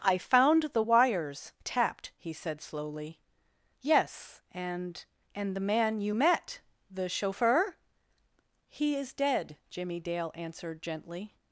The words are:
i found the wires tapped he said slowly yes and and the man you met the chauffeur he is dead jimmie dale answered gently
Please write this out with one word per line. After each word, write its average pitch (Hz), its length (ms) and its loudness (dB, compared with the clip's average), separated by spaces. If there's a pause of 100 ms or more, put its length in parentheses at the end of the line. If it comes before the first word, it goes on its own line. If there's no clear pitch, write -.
i 190 140 4
found 285 460 6 (100)
the 226 80 4
wires 220 720 2 (120)
tapped - 520 -2
he 165 160 -8
said 156 300 -6
slowly 151 580 -8 (640)
yes - 600 0 (100)
and 180 520 -6 (320)
and 202 200 -2
the 190 40 -4
man 220 400 0
you 208 140 -2
met 285 500 0 (280)
the 185 200 -4
chauffeur 247 680 0 (920)
he 294 280 -2
is 269 180 -6
dead 262 440 -2 (120)
jimmie 175 300 -4
dale 170 340 -4
answered 165 480 -8
gently 170 520 -8 (180)